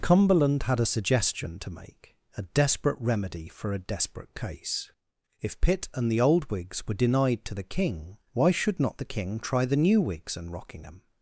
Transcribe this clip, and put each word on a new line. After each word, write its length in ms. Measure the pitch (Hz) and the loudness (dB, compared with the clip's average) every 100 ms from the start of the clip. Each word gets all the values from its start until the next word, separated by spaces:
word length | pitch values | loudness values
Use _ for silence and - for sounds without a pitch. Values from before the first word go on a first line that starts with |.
Cumberland 600 | - 180 196 185 143 143 | 6 6 6 6 4 2
had 180 | - 120 | 0 0
a 60 | |
suggestion 720 | 117 113 101 123 - - 87 85 | 0 -2 0 2 0 -4 -10 -10
to 120 | - | -12
make, 440 | 85 - _ - _ _ - | -12 -16 _ -20 _ _ -12
a 80 | |
desperate 540 | 98 - 143 - 147 - | -2 2 2 2 -2 0
remedy 480 | 117 110 92 85 80 | -2 0 -2 -8 -12
for 240 | - 107 | -8 -4
a 80 | 98 | -4
desperate 540 | 90 98 - - - - | -4 -6 -6 -8 -14 -10
case. 560 | 107 80 - - - _ _ _ _ _ | -8 -8 -8 -8 -8 _ _ _ _ _
If 200 | - - | -8 2
Pitt 280 | - 185 - | 2 2 -4
and 180 | - 117 | -4 0
the 100 | 113 | 4
old 300 | 127 170 - | 4 4 0
Whigs 340 | 98 90 - - | -6 -6 -10 -6
were 80 | |
denied 500 | 101 120 131 135 120 - | 0 2 4 2 0 -4
to 80 | |
the 100 | 98 | -8
King, 540 | 95 - 185 82 80 101 _ | -4 0 0 -2 -10 -16 _
why 200 | 120 160 | 2 2
should 260 | 175 214 190 | 4 -2 0
not 200 | 131 - | -2 -2
the 60 | |
King 360 | - - 92 113 | -8 -6 -4 -6
try 260 | - 127 127 | -2 -2 2
the 100 | 139 | 2
new 240 | 170 220 | 4 4
Whigs 360 | 131 80 - - | 2 -4 -10 -10
and 160 | 85 | -8
Rockingham? 500 | 85 - - 78 85 _ _ | -10 -12 -16 -16 -20 _ _